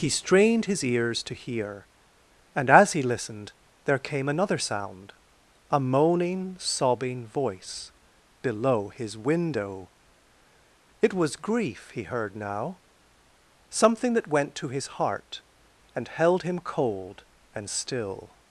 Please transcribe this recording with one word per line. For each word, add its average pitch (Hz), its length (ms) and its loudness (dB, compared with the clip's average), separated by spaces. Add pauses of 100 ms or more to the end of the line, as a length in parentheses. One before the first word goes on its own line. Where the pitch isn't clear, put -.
He 151 80 0
strained 214 560 4
his 190 180 -2
ears 120 380 0
to - 140 -10
hear, 104 500 -6 (680)
and 139 160 4
as 190 220 10
he 147 100 0
listened, 110 480 -4 (340)
there 139 140 2
came 139 280 -4
another 170 300 0
sound 98 560 -6 (560)
a 147 100 2
moaning, 175 800 2
sobbing 127 680 -2
voice 107 640 -6 (500)
below 113 480 0
his 107 260 -10
window! 110 760 -2 (1120)
It 226 100 4
was 170 220 0
grief 202 580 -4
he 135 80 -6
heard 107 340 -6
now, 107 440 -6 (920)
something 226 460 2
that 226 120 0
went 143 280 2
to 151 140 -8
his 131 180 -6 (100)
heart - 440 -2 (540)
and 120 120 -4
held 170 340 2
him 180 160 -4
cold 101 640 -4 (320)
and 104 160 -10
still. - 600 -6 (200)